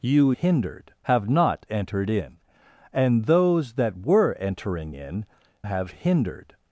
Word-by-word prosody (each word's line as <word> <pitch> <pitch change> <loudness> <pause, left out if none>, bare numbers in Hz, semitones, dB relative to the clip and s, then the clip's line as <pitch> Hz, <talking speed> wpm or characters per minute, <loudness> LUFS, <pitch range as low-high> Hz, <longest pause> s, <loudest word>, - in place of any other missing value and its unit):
You 140 +2 +4
hindered 140 - -1
have 120 -5 +1
not 165 +6 +2
entered 100 -1 -3
in: 100 - -3 0.5
and 125 -4 +2
those 170 -3 +3
that 115 -6 -2
were 190 - +4
entering 90 -5 -6
in, 75 +9 -9 0.4
have 95 -3 -5
hindered. 165 - -2
110 Hz, 125 wpm, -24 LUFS, 95-145 Hz, 0.5 s, You